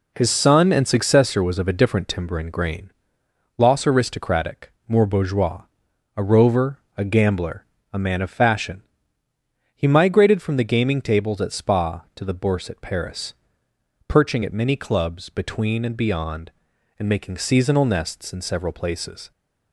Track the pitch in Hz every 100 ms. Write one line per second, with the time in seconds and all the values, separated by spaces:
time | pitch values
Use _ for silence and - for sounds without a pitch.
0 | _ - 120 - 139 147 185 139 131 120
1 | - 143 131 104 90 90 92 90 85 101
2 | 85 - 85 82 80 85 85 76 95 _
3 | _ _ _ _ _ - 120 139 147 127
4 | 117 - - 82 80 - - _ - 113
5 | 107 101 95 98 87 - _ _ _ _
6 | _ - 101 110 120 120 131 139 _ -
7 | 101 110 104 95 85 - _ _ _ 98
8 | 95 90 92 - 120 107 - 95 _ _
9 | _ _ _ _ _ _ _ _ 143 151
10 | 185 190 202 202 - 139 113 117 123 139
11 | 123 104 104 101 98 - - 95 82 82
12 | _ - 95 90 101 90 - - - 92
13 | 80 - - _ _ _ _ _ _ _
14 | _ 151 143 123 98 104 123 139 - 101
15 | 82 85 - - - - 110 113 117 117
16 | 113 98 80 78 80 _ _ _ _ _
17 | 104 101 - 92 - 127 127 143 135 90
18 | 80 - - 92 - 90 87 - 87 85
19 | - - - _ _ _ _